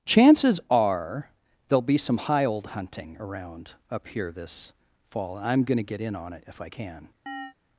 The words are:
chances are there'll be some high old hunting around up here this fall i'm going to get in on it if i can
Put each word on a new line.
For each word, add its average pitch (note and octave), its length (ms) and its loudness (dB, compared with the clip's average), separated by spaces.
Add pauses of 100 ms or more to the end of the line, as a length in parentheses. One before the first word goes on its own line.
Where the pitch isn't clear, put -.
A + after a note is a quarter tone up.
chances C4 540 8 (100)
are G#2 600 0 (400)
there'll C3 120 4
be C#3 160 2
some B2+ 200 0
high C#3+ 260 0
old G#2+ 240 -4
hunting F#2 520 -12
around F2+ 540 -12 (160)
up - 180 -10
here F#2+ 240 -6
this E2+ 420 -12 (360)
fall F#2+ 280 -8
i'm A#2+ 260 0
going B2 140 0
to A2 60 -4
get G2+ 180 -8
in G#2+ 140 -6
on F2 180 -12
it E2 140 -16
if - 140 -20
i E2 80 -12
can E2+ 420 -16 (680)